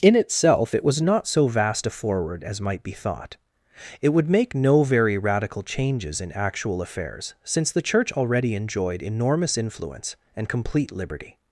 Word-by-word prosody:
In 200 +4 +9
itself 160 - +4
it - - +2
was 145 +2 +2
not 205 +6 +2
so 150 -3 +4
vast 115 -1 0
a - - 0
forward 90 -7 -4
as 105 0 -7
might 100 -2 -4
be - - -9
thought. - - -8 0.6
It 145 - +4
would 165 +1 +3
make 220 +2 +3
no 135 +2 +6
very 115 -7 +3
radical 105 0 -2
changes 125 - -3
in 90 - -9
actual 100 -1 -3
affairs, 85 - -8
since 160 -2 +1
the 175 - 0
Church 220 +2 +2
already 125 -3 0
enjoyed 100 -4 -4
enormous 125 - 0
influence 110 -1 -6 0.2
and 110 0 -6
complete 130 +4 -2
liberty. - - -10
115 Hz, 170 wpm, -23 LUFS, 100-150 Hz, 0.6 s, In